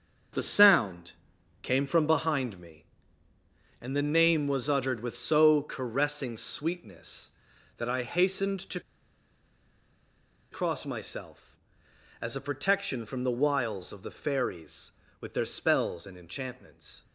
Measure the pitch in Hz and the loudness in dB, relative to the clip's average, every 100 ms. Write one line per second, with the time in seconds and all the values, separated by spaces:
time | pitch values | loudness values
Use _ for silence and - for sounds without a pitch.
0 | _ _ _ 135 120 - 202 160 101 87 | _ _ _ -2 2 8 8 8 2 -8
1 | - - _ _ _ _ - 131 139 170 | -16 -20 _ _ _ _ 0 0 4 2
2 | 151 151 156 143 127 90 85 78 _ _ | 4 2 2 0 -2 -6 -14 -16 _ _
3 | _ _ _ _ _ _ _ _ 127 139 | _ _ _ _ _ _ _ _ -2 0
4 | 147 160 165 165 143 135 123 139 127 117 | 2 4 4 4 2 0 2 0 0 -2
5 | 117 - - 156 156 151 147 - 127 117 | -2 -4 2 6 8 6 0 -6 -2 0
6 | 143 - 127 113 - - 156 175 110 87 | 0 0 -4 -4 -6 -2 -4 -4 -10 -12
7 | - - - _ _ - - - 120 127 | -10 -10 -14 _ _ -20 -20 -6 -4 -2
8 | 127 175 180 - 196 196 - 175 - _ | -2 2 2 2 -2 -2 -4 -6 -6 _
9 | _ _ _ _ _ _ _ _ _ _ | _ _ _ _ _ _ _ _ _ _
10 | _ _ _ _ _ - 175 151 147 120 | _ _ _ _ _ -4 -2 -2 -4 -6
11 | - 110 87 78 - _ _ _ _ _ | -6 -8 -10 -18 -20 _ _ _ _ _
12 | - - 117 127 143 139 - 196 - 123 | -20 -8 -4 -4 -4 -2 0 0 0 -4
13 | 110 127 127 120 143 143 120 98 90 104 | -4 -2 0 2 2 2 -2 -4 -8 -10
14 | 101 - 151 139 120 90 78 - - _ | -10 -6 -4 0 -2 -4 -8 -8 -10 _
15 | _ _ 110 127 113 - 165 147 110 87 | _ _ -6 -4 -2 0 2 2 0 -4
16 | 98 92 85 - 131 117 87 - - - | -10 -12 -10 -8 -8 -10 -20 -16 -14 -14
17 | _ | _